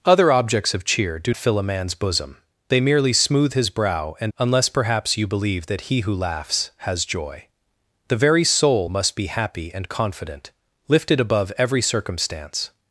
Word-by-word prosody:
Other 180 -2 +7
objects 115 -4 +2
of 100 -3 -5
cheer 85 -8 0
do 90 +9 -2
fill 115 -4 0
a 100 - -1
man's 95 -2 -4
bosom; 85 -8 -2 0.3
they 130 - +4
merely 135 -1 +3
smooth 140 +2 +4
his 125 -7 +1
brow 80 -7 -3
and 110 -1 -4
unless 125 +1 +3
perhaps 115 -4 0
you 105 -1 -2
believe 100 -5 -3
that 100 -3 -5
he 130 -2 -1
who 105 0 -3
laughs 85 -5 -2
has 85 -2 -3
joy. 75 - -7 0.6
The 125 - +1
very 155 +7 +5
soul 140 - +4
must 95 +2 0
be 105 -3 -4
happy 95 -8 -5
and 95 -1 -9
confident, 105 -8 -7 0.4
lifted 155 -1 +3
above 105 -4 0
every 125 0 +1
circumstance. 90 -9 -2
105 Hz, 170 wpm, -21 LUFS, 90-125 Hz, 0.6 s, Other